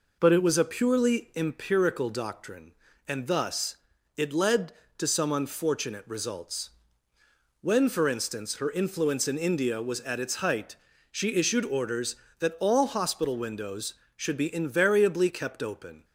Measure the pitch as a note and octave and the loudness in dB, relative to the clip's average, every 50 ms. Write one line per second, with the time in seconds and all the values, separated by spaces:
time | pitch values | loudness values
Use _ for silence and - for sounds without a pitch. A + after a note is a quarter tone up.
0 | _ _ _ _ - E3+ E3+ F3+ F3+ F3 D3+ E3+ D#3+ - - - A#3+ B3 B3+ B3+ | _ _ _ _ 6 8 8 8 6 4 4 4 2 2 0 0 2 2 4 4
1 | A#3+ A#3+ A#3+ A#3 - _ _ D#3+ E3 D#3 - - - - G3 F#3+ F#3 E3+ E3+ - | 4 4 2 2 -2 _ _ -4 -4 -2 -4 -6 -2 0 2 4 4 2 2 0
2 | C3 A#2 A2 B2 A#2 G#2+ G#2 - - - F#2+ F2+ D#2+ E2 _ _ _ _ _ _ | -4 -2 -2 -4 -6 -6 -8 -12 -16 -16 -16 -18 -20 -20 _ _ _ _ _ _
3 | _ - C#3 C3+ B2 C3 F3+ D#3+ A#2+ G2 - - - - - _ _ _ _ _ | _ -6 -6 -6 -2 0 0 0 0 -2 -4 -6 -6 -6 -8 _ _ _ _ _
4 | _ _ _ - D3+ C#3+ C#3 D#3+ F#3 G#3 A#3+ A3 F3+ D#3 - - _ _ _ - | _ _ _ -4 -4 0 0 0 2 4 2 2 0 -4 -14 -20 _ _ _ -6
5 | D#3+ C#3+ - - D#3 D3+ D3 C#3+ C#3+ C3 - - E3 D#3+ C#3+ - - B2 G#2 G#2 | -4 -2 0 0 0 0 0 -2 -2 -4 -6 -4 -2 -2 0 0 -4 -8 -8 -10
6 | - - A2+ A2 G#2 A#2 G2+ F2 E2+ _ - - - - _ _ _ _ _ _ | -12 -10 -8 -6 -6 -6 -8 -8 -10 _ -10 -10 -10 -10 _ _ _ _ _ _
7 | _ _ _ _ _ _ _ _ _ _ _ _ - E3 G#3+ B3+ C#4 B3+ - F3+ | _ _ _ _ _ _ _ _ _ _ _ _ -2 2 4 4 4 4 2 2
8 | D#3+ C#3+ B2+ A2+ - - - A2 G#2 G#2+ - - C#3 D3+ - F3 G3 F3+ - E3 | 2 2 2 -2 -4 -6 -6 -8 -8 -8 -6 -4 -4 -4 -2 -2 -4 -2 -2 0
9 | D#3+ D3 C#3 C3 - D3 C3+ D3+ E3 F3+ F3+ D3 C3 A#2+ A2+ A2 A#2 B2 B2 A#2+ | 0 0 0 0 -2 -2 -2 -2 0 0 0 0 0 0 -2 -2 -4 -4 -6 -6
10 | - C3+ B2 A#2+ B2+ B2 - - F#3+ F3+ C#3 G#2+ G#2 - - _ _ _ _ _ | -6 -6 -6 -6 -4 -6 -6 -2 0 0 -2 -2 -4 -10 -18 _ _ _ _ _
11 | _ _ - - G3 G#3+ - F3+ D#3+ - - A#3+ G#3+ - C3+ C3+ B2+ A2 A#2 A#2+ | _ _ -8 -4 -4 0 0 0 0 2 0 0 0 0 -2 -2 -2 -2 -4 -4
12 | B2 - - - _ _ _ _ E3 E3 E3 - F#3 G3+ A#3 C4+ C#4 C4 - A3 | -4 -6 -8 -12 _ _ _ _ -4 -4 -2 0 0 2 4 4 2 2 0 -2
13 | F#3 - - - D#3+ C#3+ B2+ A#2 A#2 A2+ A2 G#2 G#2 G2+ G2 G#2 A2 - - _ | -2 -2 -2 -2 -2 -2 -2 -2 -4 -4 -6 -6 -8 -8 -8 -8 -8 -10 -12 _
14 | _ _ _ - - - D3 C3+ C#3+ D#3+ - E3+ E3 C#3+ A#2+ E3+ F#3 G3+ G#3 G#3 | _ _ _ -6 -4 -4 -2 -2 -2 -2 -2 -4 -4 0 2 4 4 6 6 6
15 | G#3 G3 D#3 E3+ F3+ F3+ F3 - D3+ B2+ - - C3 A2 G2+ - - F2 D#2+ D#2+ | 6 4 4 2 2 2 2 -2 -6 -6 -4 -6 -6 -6 -6 -10 -14 -18 -18 -20
16 | _ _ | _ _